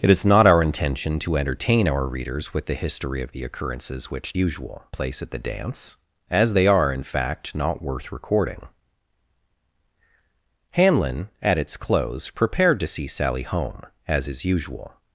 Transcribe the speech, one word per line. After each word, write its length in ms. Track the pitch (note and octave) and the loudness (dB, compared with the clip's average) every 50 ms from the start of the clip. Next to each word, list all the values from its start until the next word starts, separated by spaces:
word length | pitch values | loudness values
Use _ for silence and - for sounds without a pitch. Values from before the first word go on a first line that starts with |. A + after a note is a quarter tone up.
It 80 | - F#2+ | 6 6
is 160 | F#2+ - - | 4 6 6
not 220 | G2+ G2+ G#2+ A2 | 6 6 8 8
our 160 | G2 E2+ E2+ E2 | 8 8 8 4
intention 560 | D#2 D2+ - D#2 C#2+ C2+ - - D#2 D#2 D#2 | 2 0 0 -2 -2 -2 -2 -2 -2 -2 -2
to 180 | - E2+ D#2+ | -2 0 -2
entertain 500 | D2 C#2 C2+ C2 - - - A2+ A#2 G#2 | 0 0 -2 -2 -2 0 2 2 2 2
our 200 | E2 C#2 C#2 C2+ | 2 0 0 -2
readers 480 | C2 B1+ B1+ B1 B1+ B1+ D2 D2 - - | -4 -4 -6 -6 -6 -6 -6 -6 -4 -4
with 100 | D#2 - | -4 -2
the 80 | - C#2+ | -2 -4
history 480 | - F2 D#2 - - - C2+ C2+ C2+ | -4 -2 -4 -2 -2 -4 -4 -4 -6
of 120 | B1+ B1 - | -6 -6 -8
the 100 | C2 B1 | -8 -8
occurrences 640 | A#1+ - - D#2 C2+ B1 B1 - - C2+ C2 - - | -8 -8 -6 -6 -6 -6 -4 -4 -4 -4 -4 -6 -6
which 240 | C#2 C2 - - - | -6 -6 -6 -4 -2
usual 520 | F#2 F#2 F2 D2 - C2 G#1 - - - _ | 0 0 0 0 -4 -10 -12 -12 -16 -14 _
place 300 | - - C2+ C2 C2 - | -8 -6 -4 -4 -4 -6
at 100 | - - | -8 -8
the 60 | - | -8
dance, 580 | A#1+ - - - G2+ A2 - C3 - - - - _ _ _ _ _ _ _ | -6 -6 -6 -6 -6 -8 -6 -4 -4 -4 -4 -6 _ _ _ _ _ _ _
as 220 | - F#2 A2+ A#2 | 2 2 2 4
they 160 | G2+ F#2+ F#2 | 4 4 6
are, 240 | G2+ G2+ F#2 D2+ C#2 | 6 6 6 4 2
in 120 | C2+ C2+ C2+ | 0 -4 -8
fact, 520 | - - C#2+ B1+ C2 C#2 - - - - | -4 -4 -4 -2 -2 -6 -8 -10 -10 -4
not 260 | D2+ D2 D#2 E2+ - | -2 -2 -2 -2 -4
worth 300 | - C#2 C2 B1+ - - | -6 -6 -6 -6 -8 -10
recording. 560 | - C2+ - - G#2 G#2+ F#2 - - - - - _ _ _ _ _ _ _ _ _ _ _ _ _ _ _ _ _ _ _ _ _ _ _ _ _ _ _ _ _ _ _ _ _ _ _ _ _ _ _ _ | -12 -12 -4 0 0 0 0 -2 -4 -10 -16 -18 _ _ _ _ _ _ _ _ _ _ _ _ _ _ _ _ _ _ _ _ _ _ _ _ _ _ _ _ _ _ _ _ _ _ _ _ _ _ _ _
Hanlon, 580 | - - F3+ G3 E3+ A2 D#2 C2+ B1 C2+ F#2 - _ _ | 2 4 6 6 6 4 2 0 -2 -4 -8 -10 _ _
at 160 | - G#2 F#2 | 0 2 2
its 200 | D#2+ D2 - - | 2 0 -2 -4
close, 520 | - - - G#2 D#2+ B1 A1+ A#1+ C2 - - | -8 0 0 2 2 2 -2 -6 -6 -8 -10
prepared 520 | _ - A#2 A2 - - F#3 F3+ D3 F#2+ | _ 0 0 0 2 2 4 4 4 2
to 60 | F2 | 0
see 200 | - - - C#2+ | -2 -2 -4 -4
Sally 360 | C2 - - D2 C2+ B1 C2 B1 | -4 -2 0 0 0 0 -2 -4
home, 400 | - - F2 C#2+ A1 - - - - _ _ _ - | -2 -2 -2 -2 -4 -6 -12 -20 -20 _ _ _ -2
as 180 | D#2 C#2+ C2+ | -2 -2 0
is 160 | C2+ C2+ C2+ - | -2 -6 -4 0
usual. 520 | F#2 F#2 E2 C#2+ - B1+ G#1 G1+ - _ _ _ _ | 0 0 0 0 -4 -10 -12 -12 -14 _ _ _ _